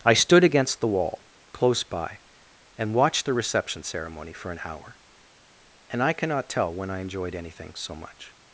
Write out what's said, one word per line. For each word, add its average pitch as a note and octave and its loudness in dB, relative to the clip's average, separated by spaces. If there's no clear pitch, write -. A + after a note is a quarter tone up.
I A2+ 8
stood F3 8
against C#3+ 2
the A#2+ 2
wall, F#2+ 0
close B2 2
by, F2+ -6
and A2 -4
watched C#3+ 2
the C3+ 0
reception G#2 -2
ceremony D#2+ -8
for - -10
an E2+ -8
hour, D#2+ -12
and B2 0
I D#3+ 2
cannot D#3 -2
tell F2+ 0
when F#2+ -6
I F#2+ -4
enjoyed F#2 -6
anything E2 -12
so - -10
much. - -16